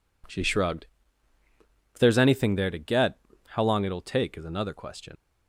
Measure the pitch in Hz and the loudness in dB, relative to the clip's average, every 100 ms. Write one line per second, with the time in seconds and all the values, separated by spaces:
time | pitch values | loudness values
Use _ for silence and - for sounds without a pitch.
0 | _ _ - - 90 104 90 82 - _ | _ _ -12 -4 -2 0 0 -4 -12 _
1 | _ _ _ _ _ _ _ _ _ - | _ _ _ _ _ _ _ _ _ 4
2 | 120 113 127 131 110 95 95 85 - 117 | 4 6 4 4 2 0 -2 -6 -2 0
3 | 113 - _ _ _ - 110 107 98 90 | 0 -2 _ _ _ -2 2 2 0 -6
4 | - 127 98 - 82 90 104 - - - | -4 -4 -4 -8 -8 -6 -6 -8 -14 -14
5 | - - _ _ | -18 -20 _ _